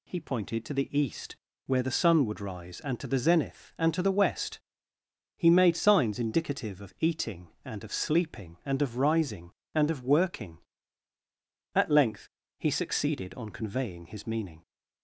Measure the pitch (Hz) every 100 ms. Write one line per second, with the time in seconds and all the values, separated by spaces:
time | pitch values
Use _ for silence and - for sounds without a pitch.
0 | _ 180 - 123 98 113 - 139 135 143
1 | 143 - - - _ _ - 127 123 -
2 | 170 165 113 104 101 90 87 90 139 127
3 | 123 131 131 170 98 - - - 165 165
4 | 185 190 175 - - - _ _ _ _
5 | _ _ _ _ 165 180 180 170 208 196
6 | 117 107 113 160 160 139 110 95 101 _
7 | 165 165 - 87 90 _ 127 104 104 -
8 | - 160 175 - 87 85 - 135 135 120
9 | 143 165 143 95 85 _ _ 156 151 143
10 | 123 147 180 - 95 82 _ _ _ _
11 | _ _ _ _ _ _ _ 190 - 151
12 | 120 107 - _ _ _ 156 - - -
13 | 151 147 92 - 107 - 110 117 120 87
14 | 85 107 - 113 95 80 _ _ _ _